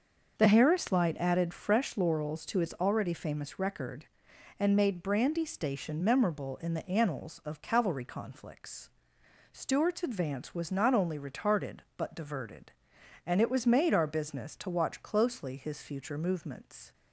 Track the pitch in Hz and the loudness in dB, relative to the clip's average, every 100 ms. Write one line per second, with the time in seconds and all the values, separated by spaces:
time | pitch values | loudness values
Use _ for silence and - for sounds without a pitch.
0 | _ _ _ - 220 220 269 359 - 185 | _ _ _ 4 8 8 8 4 2 2
1 | 170 - 180 175 170 - - 220 269 - | 2 0 0 2 0 -4 2 2 2 0
2 | 175 156 151 160 - 190 165 - 190 214 | 2 2 -2 -4 -2 -2 -2 0 0 0
3 | 180 170 160 147 143 - 190 - 123 123 | -2 -4 -4 -4 -6 -4 -6 -4 -8 -8
4 | - _ _ - - - 202 202 202 175 | -16 _ _ -20 -20 -2 2 4 2 0
5 | 185 202 262 311 320 - 147 139 - 151 | 0 2 2 0 -4 -4 -4 -4 -6 -2
6 | 185 262 202 143 135 131 165 165 - 190 | 2 4 2 0 -6 -6 -4 -4 -2 0
7 | 220 135 160 - 151 151 - 165 214 135 | 0 0 -8 -10 -10 -10 0 0 2 -4
8 | 120 - 107 - 95 - - - - _ | -6 -10 -12 -14 -16 -16 -16 -16 -18 _
9 | _ _ _ _ _ - - 269 339 349 | _ _ _ _ _ -14 -2 2 2 0
10 | 294 196 156 135 - 170 165 190 226 247 | -4 0 -2 -2 -6 -6 -2 2 4 4
11 | 175 151 139 - 208 208 127 - _ - | 2 -2 -6 -2 2 2 0 -8 _ -8
12 | 156 - 147 143 113 78 - _ _ _ | -6 -6 -6 -6 -6 -12 -20 _ _ _
13 | - - - 185 233 254 240 240 339 196 | -20 -14 -2 2 2 2 4 4 4 2
14 | 156 156 151 135 107 - 190 175 156 - | 2 -2 -4 -6 -8 -8 -4 0 -2 -4
15 | - 208 247 - 139 131 156 147 - 139 | -2 2 2 0 -8 -6 -8 -8 -8 -8
16 | - 151 170 185 151 - - - - _ | -6 -4 -2 -2 -6 -12 -14 -20 -20 _
17 | _ | _